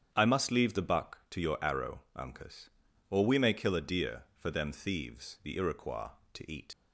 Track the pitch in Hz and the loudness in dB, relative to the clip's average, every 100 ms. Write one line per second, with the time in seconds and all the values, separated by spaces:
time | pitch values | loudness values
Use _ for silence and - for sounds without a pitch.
0 | _ - 110 135 - 123 120 101 82 85 | _ 4 6 4 4 2 4 2 2 0
1 | - - _ - 82 69 76 67 62 62 | 0 -18 _ -2 -2 0 0 -2 -4 -10
2 | _ - 65 - - - - _ _ _ | _ -12 -12 -12 -18 -18 -20 _ _ _
3 | _ 98 104 135 120 101 110 87 76 90 | _ 2 4 6 4 4 0 0 0 -2
4 | 65 60 - _ 87 78 73 69 98 90 | -2 -4 -16 _ -4 -2 -4 -4 -4 -4
5 | 64 58 - - 78 82 90 - - 57 | -6 -12 -16 -14 -8 -2 -2 -2 -8 -8
6 | 55 - _ - - 78 - - _ | -10 -14 _ -16 -12 -12 -12 -20 _